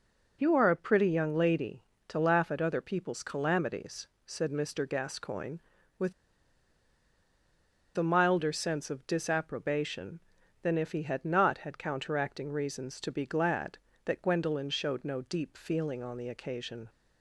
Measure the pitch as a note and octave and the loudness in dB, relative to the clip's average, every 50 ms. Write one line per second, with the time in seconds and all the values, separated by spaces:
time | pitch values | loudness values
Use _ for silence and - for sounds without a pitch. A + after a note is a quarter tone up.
0 | _ _ _ _ _ _ _ _ C4+ D#4+ E4+ C4+ A#3+ F#3 E3+ - - - A3 G3 | _ _ _ _ _ _ _ _ 2 4 6 8 6 6 6 4 2 4 4 6
1 | G3+ F#3 D#3+ E3 D#3 D#3 D3+ D#3+ E3+ E3+ E3 D3 C3+ G#2+ - B2+ _ _ _ _ | 6 4 4 2 0 0 2 4 4 4 4 2 0 -6 -8 -14 _ _ _ _
2 | _ - - D#3 D#3+ E3 E3+ E3+ E3 - D3+ C#3 D#3+ E3 D3+ C3 - - G3+ F3+ | _ -6 -2 2 4 6 6 4 4 2 -2 -2 0 0 0 -2 -4 -4 -6 -6
3 | - C#3 A#2 - - - - C#3+ C#3 D3+ F3 F3+ D#3 A2+ - - - - - - | -4 -6 -8 -8 -8 -6 -4 -2 0 2 2 2 2 0 -4 -6 -8 -10 -14 -16
4 | - _ _ _ _ - - - E3 D3 C#3 D3 D3 - - - C#3+ C3+ D3 C3+ | -16 _ _ _ _ -16 -4 -4 -4 -2 0 -2 -4 -4 -2 -6 -4 -2 -2 -4
5 | C3 C#3 - - - - - F2+ E2 A#2 D3+ E3+ _ _ _ _ _ _ _ _ | -4 -6 -10 -12 -8 -8 -6 -6 -6 -8 -8 -12 _ _ _ _ _ _ _ _
6 | F#3 F3+ F#3 _ _ _ _ _ _ _ _ _ _ _ _ _ _ _ _ _ | -4 -4 -4 _ _ _ _ _ _ _ _ _ _ _ _ _ _ _ _ _
7 | _ _ _ _ _ _ _ _ _ _ _ _ _ _ _ _ _ _ _ F3+ | _ _ _ _ _ _ _ _ _ _ _ _ _ _ _ _ _ _ _ 0
8 | E3+ E3 F3 F3+ F3+ F3+ F#3 F3 D#3 D3+ D3+ - - F3 D#3+ D3 - - D3 C3 | 2 4 4 6 6 6 4 4 2 0 -2 -2 -2 -2 -2 -4 -4 -6 -8 -8
9 | - - F3 D#3+ - - D#3+ D#3+ D#3 - C#3+ A#2 - D3 D3 D3 D3 - - - | -4 -2 -2 -2 0 0 0 -2 -2 -4 -10 -6 -2 -2 0 0 -2 -4 -6 -10
10 | F2+ G2+ E3 E3 _ _ _ _ _ _ _ _ - F3 E3 D#3+ D#3+ - - D#3 | -10 -12 -14 -16 _ _ _ _ _ _ _ _ -2 0 0 0 0 -2 -4 -6
11 | D3+ D3 C3+ C3+ - D#3+ E3 F#3 G3 D#3+ C3 - - D3 C3 - - D#3+ C#3+ C3 | -2 -2 -4 -4 -2 2 4 6 6 4 4 0 -8 -12 -12 -6 -6 -4 -4 -4
12 | - - D3+ C#3+ C#3 C#3+ _ - C3+ D3 C#3+ D3+ C#3+ C#3+ - - C3 C3 - - | -4 -2 0 0 0 -2 _ -8 -8 -4 -4 -2 -2 -4 -4 -8 -10 -10 -10 -8
13 | - D#3+ C3+ D3 C#3 - - D#3 E3 F3 D#3+ F#2+ D2 - - - _ _ _ _ | -8 -4 -4 -4 -4 -2 0 2 2 2 0 0 -4 -8 -12 -16 _ _ _ _
14 | _ - - _ - F#3 F3 E3+ D#3+ D#3+ D#3 C#3+ C#3 C#3 - - - D3 C3+ B2 | _ -4 -4 _ 2 2 2 2 2 0 0 -2 -2 -2 -4 -2 -2 -2 -4 -2
15 | - C#3+ C#3 C3 B2+ _ - F3 C#3+ - _ - - - E3 D#3+ D#3+ D3+ C3 B2 | -4 -4 -6 -6 -6 _ -4 -4 -4 -6 _ -18 -6 -2 -2 0 0 -2 -4 -6
16 | B2 B2 A#2+ B2 A#2+ B2 A#2 - - C#3+ B2+ A#2+ B2 - B2+ A#2+ A2+ G#2+ _ _ | -6 -8 -8 -6 -8 -8 -8 -8 -8 -6 -6 -6 -6 -8 -10 -12 -14 -16 _ _
17 | _ _ _ _ | _ _ _ _